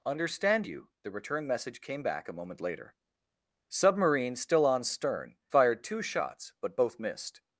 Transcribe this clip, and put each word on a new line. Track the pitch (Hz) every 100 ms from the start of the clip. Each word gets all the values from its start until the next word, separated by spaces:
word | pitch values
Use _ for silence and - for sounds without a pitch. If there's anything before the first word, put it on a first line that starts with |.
"Understand | 135 151 170 - 196 220 190
you," | 73 - _
the | 104
return | 101 - 151 143
message | 123 - -
came | - 139
back | 127 76 -
a |
moment | 85 90 87
later. | 87 82 58 _ _ _ _ _ _ _ _
"Submarine | - 185 196 175 143 123
still | 123 - 160
on | 143 127
stern. | 120 - 147 92 60 _ _
Fired | 143 123 113
two | - 220
shots, | - - 65 - - _
but | -
both | 107 120 -
missed." | 107 - - - _